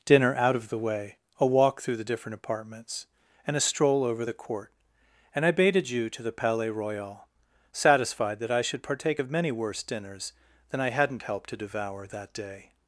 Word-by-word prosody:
Dinner 135 -3 +8
out 125 +1 +4
of 115 -3 -4
the 115 - -4
way, 105 -3 -4 0.2
a 135 - +5
walk 135 +1 +5
through 125 -2 -3
the 110 - -7
different 110 -1 -5
apartments, 110 +2 -8 0.4
and 145 - -1
a 145 - +1
stroll 140 -2 +4
over 115 -1 -1
the 115 -1 -4
court, - - -9 0.6
and 145 - 0
I 170 - +7
bade 190 +3 +5
adieu 125 -10 +1
to - - -10
the 115 -1 -4
Palais 115 -1 0
Royal, 105 -2 -7 0.4
satisfied 120 -7 +4
that 115 +1 -4
I 120 0 +3
should 130 +1 -3
partake 145 +2 -2
of 140 -2 -3
many 165 -1 0
worse 110 -4 -4
dinners 100 - -8 0.4
than - - -3
I 130 -1 +1
hadn't 135 -3 +1
helped 100 -2 -6
to - - -7
devour 100 -2 -7
that 100 0 -12
day. 100 -3 -11
115 Hz, 195 wpm, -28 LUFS, 105-135 Hz, 0.6 s, Dinner